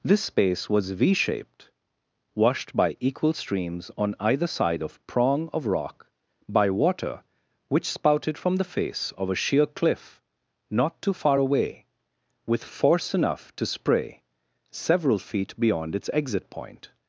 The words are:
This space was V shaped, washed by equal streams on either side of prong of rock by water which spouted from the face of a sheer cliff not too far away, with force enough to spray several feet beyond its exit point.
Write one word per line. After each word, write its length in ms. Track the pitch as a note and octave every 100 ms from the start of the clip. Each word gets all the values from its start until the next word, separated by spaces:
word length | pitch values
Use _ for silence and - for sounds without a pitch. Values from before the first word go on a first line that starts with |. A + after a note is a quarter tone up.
This 200 | C#3 G3+
space 460 | - - F#2+ F2+ -
was 220 | G#2 F#2+
V 220 | F#2 D3
shaped, 560 | F#2+ - B1 - _ - _ _ _ _ _ _
washed 420 | G#2 A2 C3 -
by 220 | A2 F2+ -
equal 340 | B2+ - D#3
streams 580 | D#3+ - G2 F2 F2 - -
on 180 | G#2 G2+
either 280 | G#2+ C#3 E3+
side 340 | - F2 E2
of 240 | D#2 -
prong 440 | - B2 B2+ C#3+ E3
of 140 | E3 B2
rock 400 | F2 D2 - - _ _ _ -
by 200 | G#2 G2+
water 520 | F#2+ D#3 F#3 D#2 A#1+ _ _ _ _ _
which 180 | D3+
spouted 520 | - - D3+ D3+ D#3+ D3+
from 200 | F3+ F#3
the 80 |
face 480 | F#3 - D2+ - - -
of 120 | F#2+
a 60 | F#2+
sheer 300 | - C#3+ D3
cliff 560 | - E3 A#2+ - _ _ _ _ _ _
not 320 | G#2+ D3+ _
too 120 | -
far 260 | F#3+ D3+ C#3
away, 480 | C3+ C#3 F#2 - _ _ _ _ _ _ -
with 180 | A#2
force 500 | - - C#3+ E3+ -
enough 400 | F#3+ G2+ C#2+ - -
to 80 |
spray 580 | A2+ - - G#2+ A#1 - _ _ _ _ _
several 480 | - - F3 D#3 G#2
feet 360 | - G2+ G2 -
beyond 360 | A#2 F2 D#2+
its 160 | F#2+ -
exit 380 | D3+ C#3+ G2+ -
point. 400 | - A1+ - - _